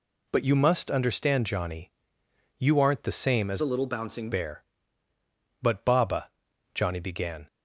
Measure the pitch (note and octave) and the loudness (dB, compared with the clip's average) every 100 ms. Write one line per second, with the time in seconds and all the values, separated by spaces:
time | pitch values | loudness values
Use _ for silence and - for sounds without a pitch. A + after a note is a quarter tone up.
0 | _ _ _ C#3 C3+ C#3 C#3+ F3 - C3+ | _ _ _ 0 2 4 4 2 0 0
1 | B2 - C#3+ C#3 A2 F#2+ E2+ E2 D#2 _ | 0 0 0 0 0 -2 -4 -8 -14 _
2 | _ _ _ _ _ _ C3 D3 C#3 C#3+ | _ _ _ _ _ _ 2 4 2 2
3 | - - C3+ B2 G2+ F#2+ D3+ B2+ C3 A#2 | -2 -2 0 0 0 -2 -2 -2 -4 -4
4 | A2+ - A2+ F#2 D#2+ D2+ _ _ _ _ | -6 -8 -6 -4 -6 -10 _ _ _ _
5 | _ _ _ _ _ _ A#2+ G#2 - B2+ | _ _ _ _ _ _ 0 2 2 2
6 | G#2+ E2+ - _ _ _ _ - F#2 F2+ | 2 -2 -6 _ _ _ _ -2 -2 -2
7 | F2 F2 F2 D#2 D#2 _ | -8 -6 -8 -8 -16 _